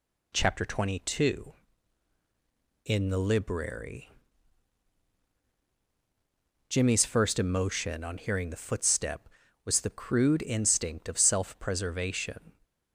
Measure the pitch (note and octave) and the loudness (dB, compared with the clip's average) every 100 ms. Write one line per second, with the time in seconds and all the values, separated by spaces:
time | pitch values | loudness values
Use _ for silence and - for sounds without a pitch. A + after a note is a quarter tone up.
0 | _ _ _ - F#2 - G2+ - G2+ F#2+ | _ _ _ 0 0 2 -4 -2 -2 -2
1 | - - C#3+ G2 - - _ _ _ _ | -4 0 0 0 -10 -20 _ _ _ _
2 | _ _ _ _ _ _ _ _ - G#2 | _ _ _ _ _ _ _ _ -2 0
3 | F#2+ F#2+ F#2+ A2 G2 F2 D#2 A1+ - - | 2 0 2 0 0 -4 -4 -8 -10 -14
4 | - - _ _ _ _ _ _ _ _ | -16 -20 _ _ _ _ _ _ _ _
5 | _ _ _ _ _ _ _ _ _ _ | _ _ _ _ _ _ _ _ _ _
6 | _ _ _ _ _ _ _ C3 B2+ A2+ | _ _ _ _ _ _ _ 4 6 6
7 | - A#2+ G#2+ - F#2 F#2 F#2+ - E2+ D#2+ | 4 2 2 2 2 2 0 -2 -4 -6
8 | E2+ F2+ - G2 F2 D#2+ - A#2 - - | -8 -8 -4 -4 -4 -8 -6 -2 0 0
9 | D2+ - - _ _ _ - - G2+ - | -2 -8 -14 _ _ _ -2 0 0 -8
10 | - B2 C3+ D#3 - A2 G#2 - E2+ D#2+ | 0 4 4 2 0 0 2 2 0 -6
11 | - F2+ - G2 F#2+ - - F2+ F#2 F2 | -8 2 4 4 -2 -6 -4 -2 -2 -2
12 | F#2 - - - - _ _ _ _ | -4 -4 -8 -10 -18 _ _ _ _